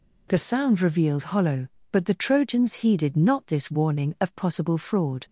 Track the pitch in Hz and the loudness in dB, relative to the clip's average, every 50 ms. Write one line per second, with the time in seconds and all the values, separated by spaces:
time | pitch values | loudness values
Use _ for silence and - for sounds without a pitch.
0 | _ _ _ _ _ _ 190 175 - - 240 262 285 269 220 170 185 175 156 175 | _ _ _ _ _ _ 0 0 2 0 0 0 2 2 2 2 2 0 2 2
1 | 160 151 143 143 - - 180 208 185 156 139 131 127 - - - - _ - 196 | 2 2 0 -2 -4 -2 -2 0 0 0 -2 -4 -6 -10 -14 -20 -14 _ -2 -2
2 | 175 - 190 _ - - 269 285 285 - - 240 247 226 - - - 226 214 160 | 0 0 -2 _ 0 0 2 0 2 0 0 0 0 0 -2 0 2 2 2 2
3 | 151 143 139 151 160 226 277 269 _ - 156 147 - - 151 151 156 156 147 147 | 0 0 2 2 2 4 2 0 _ -4 -4 -2 -2 -2 -2 0 0 0 0 0
4 | 143 147 - _ 190 - _ - - 175 - - 156 170 165 156 - - - 196 | -2 -4 -2 _ -4 -4 _ -4 -4 -2 -2 -2 -2 -2 -2 -2 -2 -2 -2 -2
5 | 165 139 131 127 - _ | -2 -2 -4 -8 -10 _